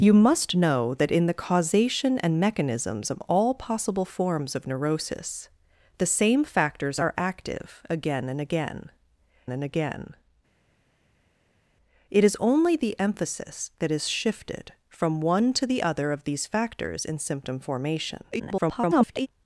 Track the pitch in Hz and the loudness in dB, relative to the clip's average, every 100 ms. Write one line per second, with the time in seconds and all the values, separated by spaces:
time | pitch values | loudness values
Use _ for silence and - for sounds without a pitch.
0 | 202 208 220 339 - 180 170 131 117 131 | 8 8 8 4 2 2 2 2 0 0
1 | 147 170 170 170 - 180 165 202 247 - | 2 4 2 -2 0 0 2 2 2 0
2 | 262 262 170 160 202 220 143 117 92 107 | 0 0 0 2 0 0 -2 -2 -4 -6
3 | 104 127 - 180 233 254 - 220 - 190 | -6 -8 0 2 2 -2 -6 -4 -2 -2
4 | 185 - 185 160 139 - - 131 147 156 | -4 -2 -2 -2 -4 -6 -6 -2 -2 -2
5 | - - - - - _ _ _ _ - | -4 -8 -8 -12 -16 _ _ _ _ -4
6 | 180 - 214 262 294 - 151 - 143 139 | -2 2 4 4 2 0 0 -2 -4 0
7 | 165 - 180 185 - - - - - 165 | -2 0 -4 -6 -10 -10 -10 -20 -6 -4
8 | 156 135 131 139 147 165 143 - - _ | -2 -4 -4 -6 -4 -4 -4 -8 -16 _
9 | _ _ _ _ - 127 143 165 151 - | _ _ _ _ -8 -6 -4 -4 -4 -6
10 | - - _ _ _ _ _ _ _ _ | -14 -18 _ _ _ _ _ _ _ _
11 | _ _ _ _ _ _ _ _ _ _ | _ _ _ _ _ _ _ _ _ _
12 | _ 202 202 - 220 294 339 320 226 - | _ 6 6 4 2 4 4 2 0 0
13 | 196 208 170 - - - - _ 160 151 | -2 0 -4 -6 -12 -12 -14 _ -2 0
14 | - - 220 208 - - - - _ - | -2 -2 -2 -4 -10 -12 -12 -20 _ -2
15 | 165 156 156 185 240 254 247 254 170 151 | -2 0 2 4 2 2 0 0 0 0
16 | 147 147 147 143 - 214 233 - 82 82 | -2 -2 -4 -6 -2 -2 -2 -4 -6 -6
17 | - 156 - 139 135 131 143 127 143 160 | -6 -6 -4 -6 -6 -8 -6 -4 -2 -4
18 | - - - - - 185 160 - 180 302 | -6 -10 -8 -8 -4 -2 -2 0 2 4
19 | - - 262 _ | 4 0 -8 _